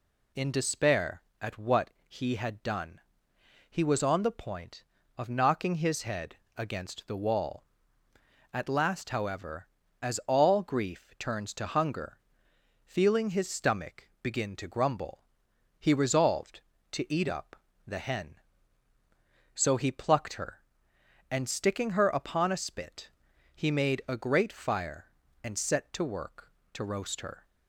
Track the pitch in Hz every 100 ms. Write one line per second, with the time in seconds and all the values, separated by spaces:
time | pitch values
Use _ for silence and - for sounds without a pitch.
0 | _ _ _ - 135 131 - - 151 123
1 | 82 - _ _ 107 - 107 120 - _
2 | _ - 127 113 117 107 117 101 82 90
3 | _ _ _ _ _ _ _ - 156 143
4 | 139 165 220 - - 92 85 - _ _
5 | _ - 117 123 131 160 180 170 160 156
6 | 113 95 80 - _ - 110 101 90 -
7 | - 101 104 110 78 - _ _ _ _
8 | _ _ _ _ _ 127 123 139 160 190
9 | - 123 104 95 85 80 - _ _ _
10 | 123 110 - 131 156 202 185 127 98 87
11 | _ _ - 110 101 - 101 151 160 104
12 | 76 - _ _ _ _ _ _ _ -
13 | 196 220 220 190 185 - - 104 78 -
14 | _ _ 127 117 104 95 95 117 135 104
15 | 85 - _ _ _ _ _ _ - 139
16 | 135 156 156 85 - - _ _ _ -
17 | - 165 185 76 - - _ _ - 95
18 | - 123 78 73 _ _ _ _ _ _
19 | _ _ _ _ _ - 147 131 135 -
20 | - 151 - - 87 - _ _ _ _
21 | _ _ _ 135 131 - 196 202 233 190
22 | 202 135 - 165 180 185 - - 82 -
23 | - _ _ _ _ - 156 147 139 131
24 | - 127 123 151 220 - - 101 85 73
25 | - _ _ _ 117 101 - 147 _ -
26 | 156 95 - - - _ _ - 104 101
27 | 95 - - - _ _